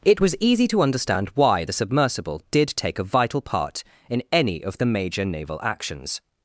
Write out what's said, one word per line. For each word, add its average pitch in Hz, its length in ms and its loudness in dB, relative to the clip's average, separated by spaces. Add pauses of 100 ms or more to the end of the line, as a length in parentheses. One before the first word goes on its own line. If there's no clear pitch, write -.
It 208 180 4
was 185 200 2
easy 240 300 4
to 214 160 2
understand 107 500 0
why 107 320 4
the - 80 -6
submersible 110 680 -2 (100)
did 147 160 4
take - 320 -6
a 95 40 -4
vital 123 360 0
part - 420 -4 (280)
in 123 200 -2
any 117 320 2
of 92 140 -6
the 123 100 -2
major 98 380 -2
naval 78 400 -6
actions. 82 560 -6 (240)